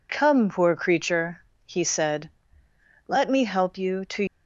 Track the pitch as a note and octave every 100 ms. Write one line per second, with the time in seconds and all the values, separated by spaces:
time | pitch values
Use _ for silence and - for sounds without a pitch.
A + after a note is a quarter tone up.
0 | - - D4 C#4 G#3 - E3+ D#3+ - E3+
1 | - E3+ E3+ F3 _ _ - F#3 E3 -
2 | D3+ D3+ D#3 _ _ - _ _ _ _
3 | - C4+ C4+ C4+ A3+ F#3+ F#3 F#3+ F#3 F#3+
4 | F#3+ - G3+ _